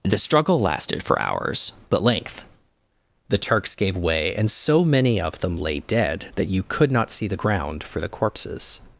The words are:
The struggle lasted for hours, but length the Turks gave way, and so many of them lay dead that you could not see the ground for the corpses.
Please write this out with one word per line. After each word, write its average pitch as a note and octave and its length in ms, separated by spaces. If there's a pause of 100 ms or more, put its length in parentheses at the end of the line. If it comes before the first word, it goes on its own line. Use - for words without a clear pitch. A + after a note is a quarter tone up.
The G2+ 140
struggle D#3 420
lasted - 440
for - 160
hours, - 540 (160)
but F#2+ 140
length A2 420 (880)
the G2+ 80
Turks - 380
gave G2 200
way, E2 380
and G#2+ 160
so D#3+ 340
many C3 360
of E2 200
them F2 160
lay D#2+ 260
dead G#2+ 460 (100)
that - 120
you F#2+ 140
could - 280
not A#2 200
see - 160
the F#2+ 100
ground E2 480
for - 180
the E2 80
corpses. - 720 (200)